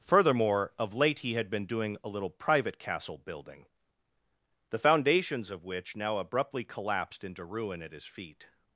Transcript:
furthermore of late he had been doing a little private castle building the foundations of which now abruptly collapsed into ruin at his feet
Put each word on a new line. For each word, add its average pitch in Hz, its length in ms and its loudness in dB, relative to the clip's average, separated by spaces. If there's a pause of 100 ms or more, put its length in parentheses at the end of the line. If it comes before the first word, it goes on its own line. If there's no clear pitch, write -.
furthermore 117 760 4
of 104 160 -2
late 143 260 2
he 117 160 -4
had 110 140 -2
been 104 160 -4
doing 107 380 -2
a 107 60 -8
little 101 200 -4
private 135 500 0
castle 82 380 -6
building 71 480 -12 (1040)
the 113 100 -4
foundations 147 720 4
of 90 120 -10
which 92 320 -6
now 107 220 -2
abruptly 120 460 -2
collapsed 101 600 -4
into 92 220 -10
ruin 95 360 -6
at 78 120 -12
his 73 120 -14
feet - 420 -16 (280)